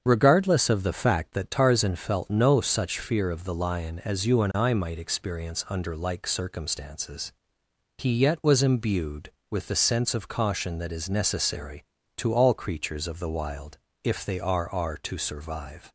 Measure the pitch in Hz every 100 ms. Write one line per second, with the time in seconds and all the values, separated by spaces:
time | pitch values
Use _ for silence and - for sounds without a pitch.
0 | 127 117 139 175 190 156 - 107 92 -
1 | 123 87 - 98 92 - 131 120 101 87
2 | - 98 - 104 127 135 - - 92 -
3 | - 110 92 82 90 85 87 87 80 82
4 | - 98 107 123 101 98 120 110 85 82
5 | 82 - 92 85 82 82 - 95 87 80
6 | 90 90 - - 92 - 76 - 71 76
7 | - 71 - _ _ _ _ _ _ -
8 | 131 117 135 165 151 131 135 127 107 95
9 | 78 73 - _ _ 101 - 98 - 120
10 | 120 117 - - 107 98 90 82 85 -
11 | 92 104 - 85 - - 69 73 _ _
12 | _ - 117 110 127 117 - 82 - 76
13 | 85 82 85 80 76 73 73 - _ _
14 | 120 - - 92 92 90 85 95 82 76
15 | - 87 - 73 78 76 69 71 -